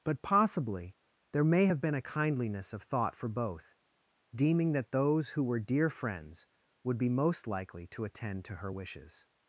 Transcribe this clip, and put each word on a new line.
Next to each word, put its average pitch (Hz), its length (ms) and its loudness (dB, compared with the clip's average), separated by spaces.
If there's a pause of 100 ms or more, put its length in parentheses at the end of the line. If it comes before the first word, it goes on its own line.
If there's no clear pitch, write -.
But 151 180 -2
possibly 117 760 0 (340)
there 147 120 2
may 170 240 6
have 175 160 4
been 156 140 0
a 131 60 0
kindliness 123 720 -2
of 104 100 -8
thought 117 320 0
for 123 140 -6
both, 107 460 -6 (600)
deeming 160 380 4
that 135 180 -2
those 143 400 2
who 151 120 0
were 120 160 2
dear 139 300 2
friends 85 580 -8 (360)
would 127 160 -2
be 123 100 2
most 143 380 0
likely 95 400 -6
to - 180 -8
attend 101 400 -8
to 98 120 -10
her 95 140 -8
wishes. 95 580 -12 (220)